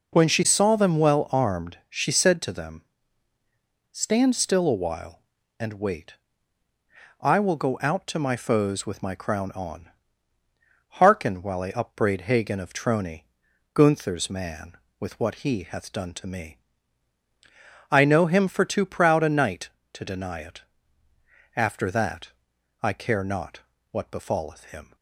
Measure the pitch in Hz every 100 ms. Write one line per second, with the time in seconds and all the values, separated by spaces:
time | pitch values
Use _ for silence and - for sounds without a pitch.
0 | _ 170 160 - 165 - 208 220 196 156
1 | 151 147 - 131 120 90 85 - _ -
2 | - - 190 170 - 90 80 80 _ _
3 | _ _ _ _ _ _ _ _ _ -
4 | - 220 262 233 - 185 170 107 87 82
5 | 85 - _ _ _ _ 110 104 101 80
6 | - - _ _ _ _ _ _ _ -
7 | - _ 139 180 202 151 139 120 139 185
8 | - 165 139 120 - 110 101 98 - 95
9 | 98 92 - 101 95 95 90 80 85 _
10 | _ _ _ _ _ _ _ _ _ -
11 | 185 208 120 90 98 92 92 120 113 -
12 | 107 98 87 123 107 98 90 - - 110
13 | 90 80 _ _ _ _ _ - 147 147
14 | - 87 - 95 87 78 85 - _ _
15 | 101 - 110 - 147 110 85 90 - 110
16 | 90 82 95 92 80 - _ _ _ _
17 | _ _ _ _ _ _ - - _ 139
18 | 143 151 175 185 190 - 180 - 190 -
19 | 170 160 156 147 123 87 - _ _ -
20 | 101 92 95 82 80 - _ _ _ _
21 | _ _ _ _ _ - 110 - 98 113
22 | 101 82 - _ _ _ _ _ 113 95
23 | - 104 95 98 76 - _ _ _ 110
24 | - 92 - 98 76 - - 80 69 _